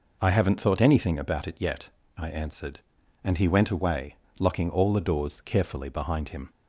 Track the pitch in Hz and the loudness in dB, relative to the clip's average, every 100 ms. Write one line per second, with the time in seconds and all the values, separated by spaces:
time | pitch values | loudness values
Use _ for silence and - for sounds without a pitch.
0 | _ _ 95 98 95 98 104 95 123 143 | _ _ 4 4 4 2 2 4 6 6
1 | 92 73 71 78 78 - 87 - - _ | 4 -2 -2 -4 -6 -6 -6 -6 -12 _
2 | _ - 82 80 76 - 73 - _ _ | _ -10 -8 -6 -8 -8 -12 -12 _ _
3 | _ _ 98 87 92 98 107 90 90 73 | _ _ -4 0 4 4 2 0 -2 -2
4 | 71 - _ - 92 - 85 87 101 104 | -6 -18 _ -2 -2 0 -2 2 2 0
5 | 90 76 73 - - 107 87 69 69 76 | 0 -2 -2 -8 -2 -2 -2 -6 -8 -8
6 | 76 78 73 73 69 _ | -4 -4 -6 -10 -14 _